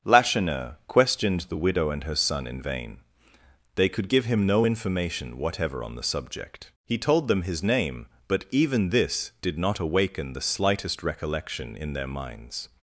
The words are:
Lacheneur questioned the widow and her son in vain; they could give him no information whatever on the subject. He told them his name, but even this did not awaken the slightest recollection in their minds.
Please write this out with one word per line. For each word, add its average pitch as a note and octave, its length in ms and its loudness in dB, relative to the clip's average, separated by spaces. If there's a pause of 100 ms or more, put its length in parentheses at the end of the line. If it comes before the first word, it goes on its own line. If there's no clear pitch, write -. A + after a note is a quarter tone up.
Lacheneur F2 720 4 (100)
questioned G#2 540 4
the - 160 -8
widow E2 340 2
and C#2+ 140 -6
her D2+ 100 -6
son C#2+ 320 -2
in C2 160 -10
vain; B1 380 -8 (760)
they F#2+ 140 4
could G2 180 -2
give B2+ 180 4
him A2 200 2
no G#2 200 4
information F2+ 760 -2
whatever C#2+ 440 -2
on A1+ 140 -8
the A#1+ 80 -8
subject. - 680 -8 (140)
He A#2 120 -2
told D3 300 2
them G2 140 4
his F2 220 -4
name, E2+ 420 0 (220)
but F#2+ 240 0
even C3 380 4
this G2+ 420 0 (100)
did D#2+ 160 -2
not F#2+ 220 0
awaken D#2+ 540 0
the C2 80 -8
slightest G2 600 -2
recollection D2+ 760 -4
in D2 180 -6
their C2+ 140 -4
minds. A#1+ 600 -10 (240)